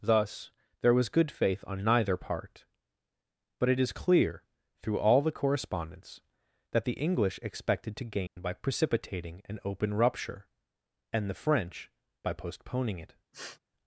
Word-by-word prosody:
Thus 110 -1 +2 0.3
there 120 - +7
was 125 -1 +3
good 165 -2 +3
faith 95 - 0
on 95 0 -5
neither 110 -4 +4
part; - - -7 0.9
but 125 - +3
it 130 0 +4
is 130 - +2
clear 85 - +3 0.3
through 105 -1 -2
all 120 +6 +6
the 160 +2 +1
correspondence 105 - -3 0.5
that - - +1
the 125 - 0
English 120 - +1
expected 105 -1 -3
to 130 - -6
gain 95 -5 -5
by 90 -1 -2
precipitating 100 - -2
an 105 +1 -7
open 100 +1 -2
rupture, 105 -3 0 0.6
and 105 -3 -1
the - - -8
French 130 - 0 0.3
by - - -2
postponing 125 -8 -4
it. 80 - -14
110 Hz, 145 wpm, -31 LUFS, 95-125 Hz, 0.9 s, there